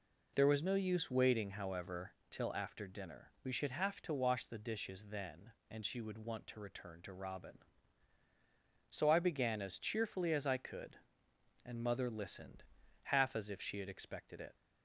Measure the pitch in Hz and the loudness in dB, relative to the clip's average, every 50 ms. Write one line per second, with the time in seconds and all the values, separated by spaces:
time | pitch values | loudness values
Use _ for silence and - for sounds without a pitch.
0 | _ _ _ _ _ _ _ 139 139 143 147 143 156 185 196 196 190 185 180 175 | _ _ _ _ _ _ _ 6 8 8 6 6 4 2 2 2 2 2 2 2
1 | - - 127 127 127 131 120 113 104 98 98 101 101 95 95 90 87 90 90 87 | 2 2 4 6 6 6 6 4 2 -2 -4 -4 -2 -2 -2 -2 -2 -2 -4 -4
2 | 92 - _ _ _ _ - - 123 110 - 95 101 92 - - 104 95 98 104 | -4 -6 _ _ _ _ -4 -2 -2 0 0 -2 -4 -4 -6 -8 -8 -8 -6 -8
3 | 95 85 73 58 - - _ _ - 131 123 - 147 135 123 151 185 202 196 - | -8 -8 -8 -12 -14 -20 _ _ -6 -4 -2 0 -2 -2 0 -2 -2 -2 -2 -6
4 | - - 156 135 127 127 127 123 - - 120 107 110 117 110 104 - - 95 - | -6 -4 0 2 4 2 2 2 -2 -8 -8 -6 -4 -4 -4 -4 -4 -6 -6 -8
5 | 104 101 107 101 98 87 76 85 101 113 - _ _ _ 113 113 107 - - 120 | -8 -6 -4 -4 -4 -4 -8 -12 -16 -18 -20 _ _ _ -8 -4 -4 -2 -2 -2
6 | 110 107 107 110 107 117 113 110 - - - 110 104 98 _ - - 90 82 82 | -4 -4 -6 -4 -4 -4 -4 -4 -6 -10 -8 -8 -8 -8 _ -10 -12 -12 -12 -12
7 | 92 104 92 92 98 95 95 92 80 82 - - - _ _ _ _ _ _ _ | -12 -10 -8 -4 -4 -4 -4 -6 -8 -10 -14 -16 -20 _ _ _ _ _ _ _
8 | _ _ _ _ _ _ _ _ _ _ _ _ _ _ _ _ _ _ - - | _ _ _ _ _ _ _ _ _ _ _ _ _ _ _ _ _ _ 0 4
9 | 156 147 156 175 170 180 151 139 127 117 110 107 101 98 - - - - - 220 | 6 8 6 8 6 2 2 4 2 2 2 0 0 -2 -2 -2 -2 0 0 0
10 | 226 214 - 185 180 165 160 147 139 143 131 127 - - - 90 - - - - | 0 0 0 0 2 2 2 2 2 2 0 0 -2 -6 -8 -6 -8 -8 -12 -18
11 | _ _ _ _ _ _ _ _ _ _ _ _ - 123 123 117 117 120 120 123 | _ _ _ _ _ _ _ _ _ _ _ _ -10 -6 -4 0 2 2 2 2
12 | 127 123 113 107 101 - - - 80 78 - - - - - - - - - _ | 2 0 0 -2 -2 -4 -4 -8 -8 -12 -14 -16 -18 -20 -20 -20 -20 -20 -20 _
13 | _ - - 139 135 131 - 117 101 101 101 - - - - 101 98 95 95 - | _ 2 4 4 4 4 2 -2 -2 -2 -4 -4 -4 -4 -4 -4 -4 -6 -6 -8
14 | - - 104 87 _ - - - 82 - - _ _ _ _ _ | -8 -8 -8 -10 _ -12 -10 -10 -10 -10 -10 _ _ _ _ _